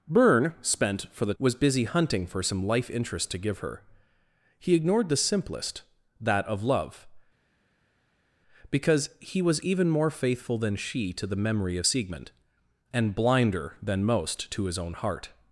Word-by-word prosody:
Byrne, 190 -3 +6
spent 100 -2 +1
for 120 - -3
the 105 - -1
was 130 -3 +2
busy 130 -2 +3
hunting 150 - 0
for 95 +1 -5
some 95 +1 -1
life 120 +2 +1
interest 115 -8 -3
to 95 - -5
give 105 +1 -4
her. - - -9 0.7
He 180 - +2
ignored 185 +8 +3
the 140 - +2
simplest, 170 +7 0 0.4
that 100 -1 +1
of 105 -2 -4
love, 135 +2 -1 1.6
because 145 +1 +2
he 190 - -3
was 165 -3 +2
even 185 -1 +2
more 155 0 +3
faithful 125 -3 -2
than 110 -3 -1
she 100 -2 -4
to 100 - -5
the 100 0 -5
memory 100 -3 -1
of 90 0 +3
Siegmund, 95 - +1 0.6
and 110 -5 0
blinder 115 -4 +2
than 100 -1 -1
most 110 -7 -1
to 100 - -3
his 90 -1 -3
own 85 -1 -7
heart. - - -6
120 Hz, 160 wpm, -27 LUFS, 100-145 Hz, 1.6 s, Byrne